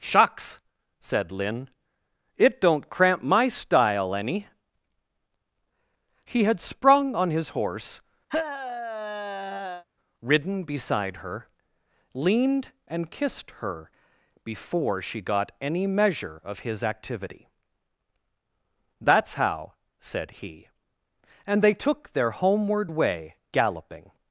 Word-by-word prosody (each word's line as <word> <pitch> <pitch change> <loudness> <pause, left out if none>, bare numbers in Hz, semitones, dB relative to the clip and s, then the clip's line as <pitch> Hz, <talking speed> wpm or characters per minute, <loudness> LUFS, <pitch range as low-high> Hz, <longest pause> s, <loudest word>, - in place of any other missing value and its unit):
"Shucks!" - - +4 0.4
said 85 - -2
Lin. 105 +7 -4 0.7
"It - - +5
don't 160 -5 +3
cramp 185 0 +4
my 220 +7 +5
style 100 - +2
any." 130 - -3 1.8
He 235 -4 +2
had 225 -3 +2
sprung 275 +7 +5
on 185 0 +2
his 160 0 -2
horse, - - -5 2.2
ridden 155 +9 +1
beside 105 - -3
her, - - -10 0.6
leaned 245 - +2
and 170 0 -5
kissed 285 +3 -5
her 80 -1 -7 0.5
before 110 - -3
she 110 +5 -6
got 100 0 -2
any 170 +8 -1
measure 195 - +1
of 100 0 -9
his 110 -2 -5
activity. 110 -2 -6 1.5
"That's - - +5
how," - - -2 0.2
said - - -8
he; 80 0 -13 0.8
and 205 +1 +1
they 210 0 +8
took 295 +7 -2
their 115 - +1
homeward 205 - +1
way 85 - -1
galloping. - - -2
160 Hz, 100 wpm, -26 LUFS, -, 2.2 s, they